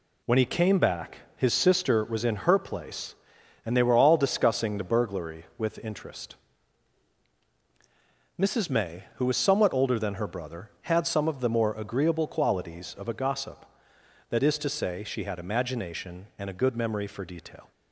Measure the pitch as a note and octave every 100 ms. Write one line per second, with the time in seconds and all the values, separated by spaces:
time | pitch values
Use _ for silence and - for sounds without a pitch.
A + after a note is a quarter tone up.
0 | _ _ - B2+ B2+ - F3+ G3 A2+ F2
1 | E2 - - _ B2 - F3+ F3+ - A2+
2 | G#2+ A#2 A#2 G#2 - F#3+ F#3+ F#2 D2+ -
3 | - - _ _ _ _ - B2 B2 A#2+
4 | C#3+ D#3+ C#3 - A#2+ - A2 G#2 F#2 A#2
5 | A#2 G2 E2 D#2+ - - A2 - A2 G#2
6 | F2+ - - - _ _ _ _ _ _
7 | _ _ _ _ _ _ _ _ _ _
8 | _ _ _ - G3 B3+ F3+ B2 F2 F2
9 | - - B2+ B2 - G3+ G#3 C3 C3 A#2
10 | G#2+ G2 G#2 F#2 D#2 E2 A2+ _ - E3+
11 | D#3 D#3 D3+ C#3 B2 A#2 A2 G#2+ G#2+ A#2+
12 | D#3 D#3 D3+ - C3 F#2+ E2+ E2+ F2 -
13 | G2+ A2+ C3+ C#3 - - - _ _ _
14 | _ _ _ A#2 C#3 - D3 - F#2 F2+
15 | A2 - F#2 F2+ F2 A2+ B2 A#2+ F2+ E2+
16 | F2+ F2+ G2 - G2+ F#2+ B2+ A#2 A2+ G#2
17 | G2+ - F2 F2 - - - _ _